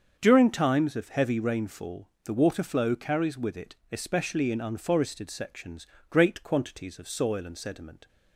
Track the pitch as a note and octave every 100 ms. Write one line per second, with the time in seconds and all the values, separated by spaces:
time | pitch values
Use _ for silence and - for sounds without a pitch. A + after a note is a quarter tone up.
0 | _ _ G3+ C4 A#3+ - D3 C3+ D3+ B2+
1 | - - B2 A#2 A2+ A#2 G#2 - F2+ F#2
2 | G2+ _ - A2 D#3+ - - C#3 A#2 A#2+
3 | - D3+ D#3+ C3 A#2 F#2 E2 - _ A2+
4 | - F3+ - E3 C3 A2+ A2+ A2 - F3
5 | C3 - G2 - - - - E2 - -
6 | - D#3 F3 - - D3+ - - F#2 -
7 | F2+ - B2 G2+ F2 E2 G#2 F#2+ F2 E2+
8 | - _ _